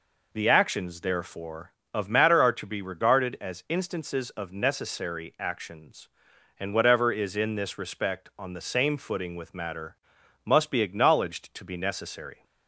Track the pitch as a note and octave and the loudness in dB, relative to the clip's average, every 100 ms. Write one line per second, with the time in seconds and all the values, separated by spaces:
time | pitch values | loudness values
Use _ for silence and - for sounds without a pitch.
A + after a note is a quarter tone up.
0 | _ _ _ A2 G#2+ D#3 G3+ - F2+ E2+ | _ _ _ 0 4 6 4 -2 -4 -4
1 | F#2+ F2+ E2+ F2 E2 D#2+ E2+ _ _ A2 | -2 -2 -4 -10 -10 -10 -14 _ _ -4
2 | G2 B2 D#3+ E3+ B2+ A#2+ G2+ G#2 F#2 E2 | 2 4 6 6 4 2 -8 -8 -8 0
3 | A2+ C3 B2+ A#2+ G2 F2+ _ E3+ F#3 E3+ | 4 4 2 -4 -8 -8 _ -4 -2 -6
4 | - C3+ B2 - F#2 G2 B2 - A2+ - | -4 -4 -4 -8 -8 -2 -2 -2 -8 -6
5 | F2+ E2 E2 - F#2 F2 - E2 D#2 - | -6 -6 -10 -8 -8 -6 -12 -14 -18 -20
6 | - _ _ _ _ _ G2 G#2+ A#2 A#2+ | -20 _ _ _ _ _ -2 4 6 6
7 | A#2+ G#2+ G2+ G#2 A2 G#2+ G2 - F#2 - | 4 0 -2 0 -2 -2 -4 -6 -10 -4
8 | G2+ F#2+ - - F#2+ F2+ - B2 C#3+ D3 | -4 -4 -12 -14 -10 -8 -4 0 0 -2
9 | - G2+ F2+ F2 E2 F#2 E2 D#2+ D#2+ _ | -4 -4 -4 -6 -10 -8 -6 -6 -10 _
10 | _ _ _ _ - C#3 D3+ B2 G2+ G2+ | _ _ _ _ 4 4 4 0 0 4
11 | C#3 D3 F2+ - - - F#2 F2+ F#2+ - | 4 4 0 -6 -14 -16 -10 -4 -4 -4
12 | F2 - D2 - _ _ | -10 -12 -14 -16 _ _